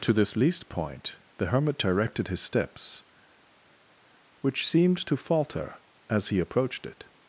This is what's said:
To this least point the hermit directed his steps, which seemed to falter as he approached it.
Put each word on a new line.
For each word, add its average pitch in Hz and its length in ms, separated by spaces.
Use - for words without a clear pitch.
To 120 120
this 104 220
least 127 320
point 71 520
the 95 100
hermit 139 300
directed 101 500
his 92 140
steps, - 600
which - 260
seemed 180 380
to 143 120
falter - 640
as 107 200
he 98 120
approached 123 460
it. - 240